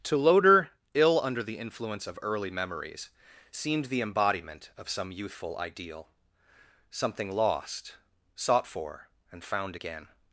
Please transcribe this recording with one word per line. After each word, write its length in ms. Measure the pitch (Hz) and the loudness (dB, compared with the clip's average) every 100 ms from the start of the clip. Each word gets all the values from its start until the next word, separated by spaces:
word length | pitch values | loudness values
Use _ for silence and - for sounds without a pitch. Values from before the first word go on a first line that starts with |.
To 140 | - 143 | 0 4
Loder, 520 | 147 185 190 196 160 _ _ | 6 8 8 8 6 _ _
ill 260 | 147 156 165 | 4 6 6
under 200 | 135 120 | 2 -4
the 140 | 110 113 | -4 -6
influence 500 | 113 - 113 104 - | -10 -8 -6 -6 -8
of 120 | 87 | -6
early 280 | 107 107 95 | -4 -2 -2
memories, 600 | 92 92 82 76 78 - _ - - _ | -4 -4 -6 -10 -12 -16 _ -20 -20 _
seemed 340 | - 151 156 | -8 -2 -2
the 160 | 131 127 | -2 -2
embodiment 720 | 110 104 101 98 80 76 - - | 0 2 2 2 -6 -16 -18 -16
of 120 | 101 | -10
some 220 | - 95 | -6 -6
youthful 460 | 92 101 - 85 - | -8 -10 -8 -8 -6
ideal 500 | 87 90 85 80 - _ _ _ _ _ _ _ _ | -8 -8 -12 -14 -16 _ _ _ _ _ _ _ _
something 400 | - 123 107 101 | -4 -4 -2 -4
lost, 640 | 98 110 76 - - - - _ _ _ | 2 2 2 -4 -14 -14 -20 _ _ _
sought 320 | - - 123 - | -6 2 2 2
for, 400 | 90 76 78 - _ _ | -10 -10 -12 -18 _ _
and 120 | 87 | -18
found 320 | - 101 98 | -6 -6 -6
again. 340 | 87 85 80 80 _ _ | -8 -10 -12 -16 _ _